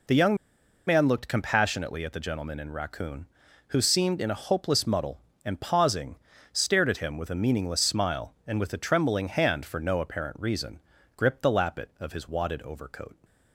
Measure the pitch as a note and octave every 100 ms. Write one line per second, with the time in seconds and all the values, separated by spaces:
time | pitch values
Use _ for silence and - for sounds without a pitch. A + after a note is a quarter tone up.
0 | - C3 F3+ G#3 _ _ _ _ - E3
1 | C#3+ A#2+ - A2 - A2 G#2+ G2+ E2+ E2
2 | D#2+ E2+ E2+ D#2 D2+ D2 D2+ D2+ D2+ -
3 | E2 C#2+ F2 _ _ _ _ C3+ - F#3
4 | F3+ F3+ A2 G2+ - F#3+ - D3 - F#2+
5 | C#2+ B1+ _ _ - F#2+ - F3 E3 F#2
6 | C#2 - _ - - - - F#3+ D#3 G#2+
7 | D#2+ D2+ E2 F2+ A#2 A#2 F2+ E2+ - G#2+
8 | F#2+ C#2 A#1 _ - G#2+ G2 F#2+ - E3
9 | D3 G2+ F#2+ - D#3 D#2 C2+ E2 E2 F#2
10 | D#2+ - D2+ - A2 G#2 A#1+ - _ _
11 | _ - B2 - C#3 G#2 F2 - - _
12 | E2+ E2 D#2 E2 E2+ D#2 - D2+ C#2 -
13 | - - _ _ _